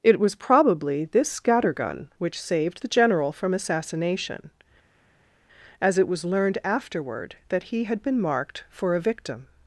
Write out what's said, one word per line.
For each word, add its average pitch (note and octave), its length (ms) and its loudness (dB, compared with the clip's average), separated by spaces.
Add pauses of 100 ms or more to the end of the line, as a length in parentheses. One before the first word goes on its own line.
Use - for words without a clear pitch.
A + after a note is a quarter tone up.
It A3 160 6
was G3+ 140 2
probably D#3+ 720 2
this - 260 0
scattergun D#3+ 760 0 (100)
which E3+ 240 -6
saved E3+ 440 -2
the B3+ 60 -8
general F3+ 440 2
from F#3 200 -2
assassination, E3+ 960 -4 (1300)
as F#3 180 4
it F#3 100 4
was E3+ 180 -4
learned G3 360 0
afterward D#3+ 760 -6 (120)
that F3+ 160 -2
he A#3 220 -4
had G#3+ 160 -4
been C4 180 -2
marked D3 500 -2
for F3+ 240 -2
a F3 60 0
victim. D#3+ 480 -4 (180)